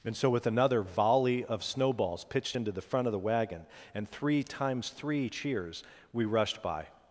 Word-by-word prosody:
And 115 -1 -5
so, 135 - +4
with 120 -1 +2
another 120 0 +4
volley 120 +6 +3
of 115 -2 -3
snowballs 130 -10 0
pitched 135 -1 -2
into 115 -4 -1
the 95 -1 -7
front 125 +2 0
of - - +1
the 105 - -1
wagon, 110 -5 -1 0.3
and 105 0 -5
three 145 +6 +1
times 135 -2 -3
three 140 -1 -2
cheers, 105 -9 -4 0.3
we 115 -2 0
rushed 110 -1 +1
by. - - -4
120 Hz, 185 wpm, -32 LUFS, 105-130 Hz, 0.3 s, so